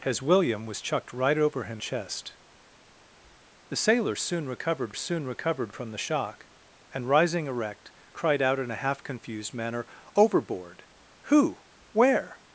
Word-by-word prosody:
As 130 Hz, -3 st, 0 dB
William 135 Hz, -, +3 dB
was 110 Hz, -2 st, -6 dB
chucked -, -, -3 dB
right 130 Hz, +4 st, +2 dB
over 150 Hz, -6 st, +1 dB
him 110 Hz, -1 st, -9 dB
chest 105 Hz, -, -6 dB, 1.3 s
the -, -, -6 dB
sailor 225 Hz, 0 st, +3 dB
soon 170 Hz, -5 st, -2 dB
recovered 130 Hz, -3 st, -3 dB
soon 165 Hz, -5 st, -3 dB
recovered 130 Hz, -3 st, -3 dB
from 120 Hz, 0 st, -9 dB
the 105 Hz, -, -10 dB
shock, -, -, -3 dB, 0.5 s
and 130 Hz, -1 st, -5 dB
rising 165 Hz, +1 st, +4 dB
erect, 110 Hz, -6 st, -6 dB, 0.2 s
cried 145 Hz, -4 st, +2 dB
out 135 Hz, +1 st, +3 dB
in 125 Hz, -3 st, -4 dB
a 115 Hz, -, -5 dB
half 140 Hz, +1 st, -2 dB
confused 115 Hz, -4 st, -8 dB
manner, 115 Hz, +1 st, -4 dB, 0.3 s
"Overboard! 210 Hz, +2 st, +2 dB, 0.5 s
Who? 300 Hz, +2 st, +5 dB, 0.3 s
Where? 250 Hz, +5 st, +4 dB
135 Hz, 145 wpm, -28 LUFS, 115-165 Hz, 1.3 s, Who